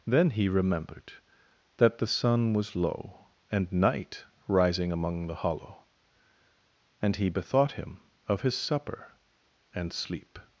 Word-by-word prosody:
Then 160 +8 +5
he 105 -4 +1
remembered 95 -4 -1 0.6
that 115 0 +5
the 115 - 0
sun 120 0 +3
was 105 0 -1
low 90 -1 -4 0.2
and 95 -3 0
night 95 +1 0 0.2
rising 90 -2 +3
among 85 0 -3
the 85 - -6
hollow, - - -5 1.2
and 100 -1 +2
he 100 -2 0
bethought 130 - +2
him - - -11 0.3
of 100 - 0
his 130 -2 +1
supper 145 -2 -4 0.6
and 85 -1 -5
sleep. - - -7
100 Hz, 130 wpm, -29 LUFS, 90-115 Hz, 1.2 s, Then